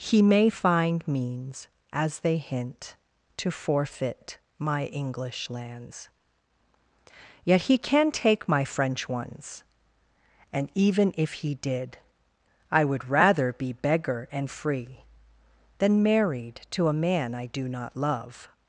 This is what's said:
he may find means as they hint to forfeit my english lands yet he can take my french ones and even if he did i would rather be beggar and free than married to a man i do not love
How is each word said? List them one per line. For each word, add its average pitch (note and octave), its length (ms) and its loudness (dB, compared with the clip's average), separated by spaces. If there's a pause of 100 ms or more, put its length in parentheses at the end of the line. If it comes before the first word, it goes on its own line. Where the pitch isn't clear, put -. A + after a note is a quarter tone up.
he G#3+ 200 4
may G3+ 260 6
find E3+ 580 0
means B2+ 600 -6 (260)
as D#3 260 -2
they E3 180 0
hint B2+ 580 -8 (420)
to F3+ 140 -2
forfeit - 880 -4 (180)
my D3 280 -2
english B2+ 680 -8
lands A#2+ 580 -14 (1300)
yet F3+ 180 4
he C4 160 4
can D4+ 320 2
take - 400 2
my C#3+ 160 2
french C3 420 -4
ones B2+ 560 -10 (880)
and F#3 220 -4
even G3 440 4
if D#3 160 -2 (100)
he D3 120 -2
did B2+ 420 -6 (760)
i D#3 140 4
would C3 240 -2
rather D3+ 420 4
be B2 240 -4
beggar C#3 600 -2
and C#3 180 -4
free C3 540 -6 (760)
than G#3 240 4
married F3+ 600 0 (100)
to E3+ 160 2
a D3+ 40 2
man D#3 400 0
i B2 140 -6
do B2+ 220 -6
not B2 280 -8
love C3 540 -4 (180)